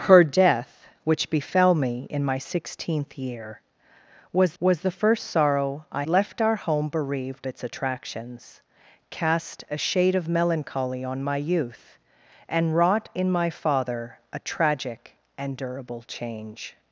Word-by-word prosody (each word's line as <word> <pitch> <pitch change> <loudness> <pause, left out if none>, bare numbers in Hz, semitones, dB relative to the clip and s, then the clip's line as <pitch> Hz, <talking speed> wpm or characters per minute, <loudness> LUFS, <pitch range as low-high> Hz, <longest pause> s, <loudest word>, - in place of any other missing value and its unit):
Her 185 -2 +12
death, 150 -5 +3 0.2
which 160 0 +1
befell 180 +4 +4
me 125 -4 -2
in 145 -1 -2
my 135 -1 0
sixteenth 150 -1 -4
year, 115 -4 -8 0.7
was 185 -3 +4
was 180 -3 +3
the 190 - 0
first 215 +5 +1
sorrow 145 -1 +1
I 145 - -3
left 190 +8 +1
our 220 0 +3
home 150 -5 -1
bereaved 135 -3 -4
its 130 - -8
attractions, 125 -1 -6 0.5
cast 165 0 -1
a 150 - -2
shade 185 +4 +3
of 180 -3 -1
melancholy 150 -7 0
on 130 +1 -4
my 140 0 -1
youth, 145 -4 -3 0.5
and 165 -1 +1
wrought 185 +6 +3
in 185 0 +1
my 175 -1 +2
father 125 -7 -2
a - - -6
tragic 145 -7 -2 0.2
and 140 -1 -6
durable 125 -2 -8
change. 110 -1 -9
150 Hz, 140 wpm, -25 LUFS, 130-170 Hz, 0.7 s, Her